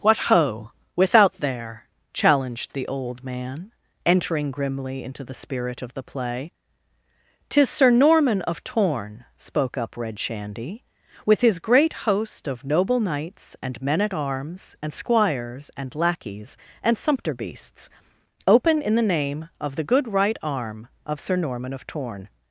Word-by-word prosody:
"What 220 +1 +6
ho, 115 -8 +2 0.2
without 190 +2 +6
there!" 115 -5 -5 0.3
challenged 130 -5 +2
the 135 -2 -4
old 125 -2 -6
man 130 - -7 0.3
entering 165 -4 +2
grimly 135 -1 -4
into 135 +1 -9
the 130 0 -10
spirit 125 -2 -5
of 125 0 -9
the 135 - -6
play. 130 +3 -6 1.0
"'Tis 285 -2 +5
Sir 260 -4 +6
Norman 270 -4 +6
of 170 - -4
Torn," 125 - -2
spoke 135 -1 -2
up 115 -2 -4
Red 115 -3 -6
Shandy, 115 - -5 0.4
"with 215 +2 +4
his 225 -8 +5
great 255 - +3
host 205 -3 -1
of 130 -2 -5
noble 185 - +2
knights 170 -3 -4
and 130 -3 -6
men 145 +7 0
at 210 0 +1
arms 145 +2 -5
and 155 0 -5
squires 145 - 0
and 135 -2 -7
lackeys 150 -11 -3 0.2
and 235 0 +2
sumpter 290 +1 0
beasts. - - -8 0.6
Open 320 -2 +6
in 220 -6 +1
the 235 - +3
name 155 -5 -1
of 145 -2 -5
the 160 - -2
good 250 - +2
right 200 +3 +2
arm 120 -7 -5 0.2
of 150 -1 -4
Sir 185 - 0
Norman 130 -7 -3
of 135 - -10
Torn." 115 -10 -7
145 Hz, 150 wpm, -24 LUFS, 125-200 Hz, 1.0 s, What